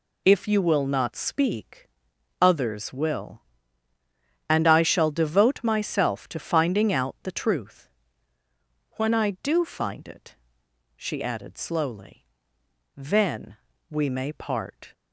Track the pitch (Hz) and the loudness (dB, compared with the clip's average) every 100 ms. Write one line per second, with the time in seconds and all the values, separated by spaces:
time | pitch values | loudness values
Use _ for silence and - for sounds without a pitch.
0 | _ _ 190 196 - 208 175 151 139 139 | _ _ 4 4 4 2 4 2 2 0
1 | 120 - - - 277 117 - - _ _ | 0 -4 -6 0 0 -2 -8 -20 _ _
2 | _ _ _ _ 185 156 120 107 - 131 | _ _ _ _ 4 4 -2 -4 -8 -4
3 | 156 123 104 113 _ _ _ _ _ _ | -2 -2 -6 -16 _ _ _ _ _ _
4 | _ _ _ _ - 160 160 160 165 - | _ _ _ _ 0 4 6 6 4 2
5 | 156 147 156 170 226 - 233 214 208 - | 0 0 0 4 2 2 -2 -2 -2 0
6 | 147 98 - 156 - 165 170 185 220 151 | 0 -2 -8 -10 0 2 4 2 0 0
7 | 131 - - - 233 160 104 - _ _ | -2 -6 -10 -4 -2 -2 -4 -20 _ _
8 | _ _ _ _ _ _ _ _ _ - | _ _ _ _ _ _ _ _ _ -4
9 | 220 226 208 185 277 339 339 - 107 95 | 0 0 0 -2 0 0 0 -4 -6 -6
10 | - - - _ _ _ _ _ _ _ | -14 -18 -20 _ _ _ _ _ _ _
11 | - 151 123 113 110 - - 165 143 104 | -8 -6 -4 -6 -10 -12 -6 -2 -2 -6
12 | 101 - _ _ _ _ _ _ _ - | -16 -20 _ _ _ _ _ _ _ -14
13 | 135 208 190 117 - 107 _ _ _ 151 | -2 0 0 -4 -10 -20 _ _ _ -2
14 | 143 127 139 - - 123 98 _ - _ | -2 -2 -4 -8 -4 -4 -4 _ -20 _
15 | _ | _